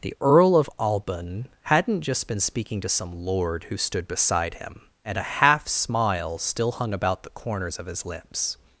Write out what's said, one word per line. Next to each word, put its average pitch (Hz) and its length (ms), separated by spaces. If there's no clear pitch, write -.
The - 180
Earl 170 380
of 147 120
Alban 98 680
hadn't 175 380
just 135 260
been 110 120
speaking 107 420
to 98 80
some 90 240
Lord 87 520
who 101 120
stood - 300
beside 85 480
him, - 260
and 104 120
a 104 40
half 147 460
smile 92 720
still 117 320
hung 117 220
about 92 300
the - 60
corners 95 480
of 87 80
his 87 200
lips. - 520